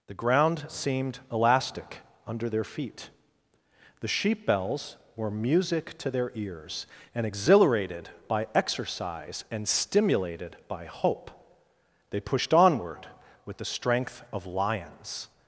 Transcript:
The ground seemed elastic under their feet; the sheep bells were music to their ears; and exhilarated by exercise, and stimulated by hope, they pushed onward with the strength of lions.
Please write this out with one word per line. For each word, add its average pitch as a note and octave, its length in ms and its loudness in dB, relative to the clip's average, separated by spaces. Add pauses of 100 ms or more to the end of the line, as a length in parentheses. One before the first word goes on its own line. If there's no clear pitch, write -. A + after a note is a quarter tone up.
The G#2 60 -12
ground C#3+ 540 2
seemed C3 520 -4 (120)
elastic A#2 680 2 (260)
under A2+ 240 -4
their A2 140 0
feet; - 480 -10 (880)
the A#2 80 -6
sheep G#3+ 400 0
bells G#2 500 0 (180)
were A2 140 -2
music D#3 720 0
to - 100 -4
their B2 240 -2
ears; F#2+ 540 -8 (260)
and A2+ 140 -2
exhilarated G#2 880 4 (180)
by G#2+ 260 0
exercise, F2+ 960 -4
and G#2+ 160 -4
stimulated F#2+ 920 0 (120)
by E2+ 160 -8
hope, - 480 -2 (800)
they G2+ 100 -2
pushed - 340 0
onward B2+ 540 4 (360)
with G2+ 120 -10
the G#2+ 80 -8
strength - 580 -2 (100)
of F#2+ 140 -6
lions. F#2+ 840 -4 (160)